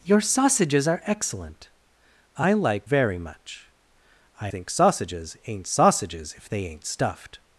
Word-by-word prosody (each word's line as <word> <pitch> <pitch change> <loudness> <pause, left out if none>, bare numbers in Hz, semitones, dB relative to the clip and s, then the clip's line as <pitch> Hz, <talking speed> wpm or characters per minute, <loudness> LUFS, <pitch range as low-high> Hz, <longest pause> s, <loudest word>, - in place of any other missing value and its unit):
"Your 205 +4 +4
sausages 215 - +3
are 165 +2 0
excellent. 90 - -5 0.7
I 190 +4 +2
like 110 - -1
very 115 -6 +1
much." 80 -2 -16 0.7
"I 100 -1 -8
think 95 -2 -11
sausages 85 -2 0
ain't 95 -8 -10
sausages 80 0 +2
if - - -21
they 100 -3 -5
ain't 80 -4 -14
stuffed. - - -5
105 Hz, 135 wpm, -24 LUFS, -, 0.7 s, Your